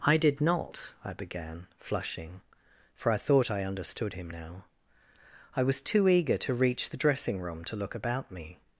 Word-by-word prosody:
"I 150 +2 +7
did 150 -2 +3
not," 170 +2 +1 0.2
I - - -6
began, 85 0 -9
flushing, 85 +3 -6 0.5
for 115 - +1
I 110 - +2
thought 135 +1 +4
I 100 -2 -1
understood 95 +2 -4
him 90 -2 -9
now. 85 +2 -11 0.9
"I 130 - +3
was 135 +1 +2
too 205 +5 +3
eager 180 -3 +5
to 130 - -1
reach 125 0 +2
the - - -8
dressing 135 -10 +2
room 85 -2 -7
to 110 - -4
look 100 -1 -5
about 125 +2 -3
me." 90 -1 -12
105 Hz, 175 wpm, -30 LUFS, 90-140 Hz, 0.9 s, I